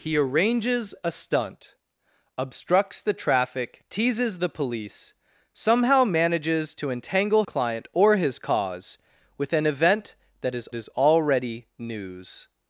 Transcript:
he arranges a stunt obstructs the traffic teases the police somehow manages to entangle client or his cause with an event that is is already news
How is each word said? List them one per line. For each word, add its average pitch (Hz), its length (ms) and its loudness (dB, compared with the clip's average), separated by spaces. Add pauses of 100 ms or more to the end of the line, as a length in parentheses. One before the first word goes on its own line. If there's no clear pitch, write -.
he 156 160 -2
arranges 208 840 0
a 170 80 -2
stunt - 640 -4 (600)
obstructs 170 680 0
the 208 100 0
traffic 127 800 0
teases 226 480 -2
the 175 100 0
police 120 640 -6 (400)
somehow 247 520 4
manages 160 680 0
to - 160 -4
entangle 196 540 0
client 117 540 -4
or 208 220 6
his 160 220 0
cause 95 600 -2 (400)
with 139 160 -2
an 156 100 0
event 160 520 0 (240)
that 123 140 -2
is 117 200 -6
is 113 220 -8
already 135 720 2 (100)
news 98 720 -10 (200)